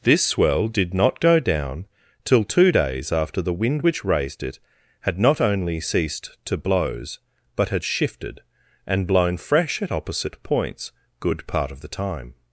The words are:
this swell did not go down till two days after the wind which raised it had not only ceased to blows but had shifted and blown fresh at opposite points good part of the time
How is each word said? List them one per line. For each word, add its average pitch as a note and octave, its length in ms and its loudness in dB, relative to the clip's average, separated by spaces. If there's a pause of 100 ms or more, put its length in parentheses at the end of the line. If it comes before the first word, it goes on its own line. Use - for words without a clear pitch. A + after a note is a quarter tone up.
this C#3+ 200 4
swell D#2+ 440 2
did F2+ 260 -2
not F#2+ 260 2
go E3 200 4
down D2+ 460 -4 (400)
till A#2 180 4
two F3+ 280 4
days C#2 400 0
after D#2+ 300 -2
the F2 120 -2
wind B2 300 -2
which E3 240 -2
raised D2+ 380 0
it C2 160 -6 (420)
had F2+ 180 -2
not C3 220 4
only F#2 400 0
ceased - 640 -2
to F#2+ 120 -2
blows D2 640 -2 (360)
but G2+ 140 0
had G2 140 -2
shifted - 580 -6 (460)
and F#2+ 200 0
blown F2+ 300 4
fresh D3+ 440 0
at G3 100 -4
opposite - 520 -6
points - 480 -2 (280)
good D#2+ 280 -2
part C#2+ 240 -2
of C2+ 100 -12
the - 60 -12
time D2+ 480 -6 (180)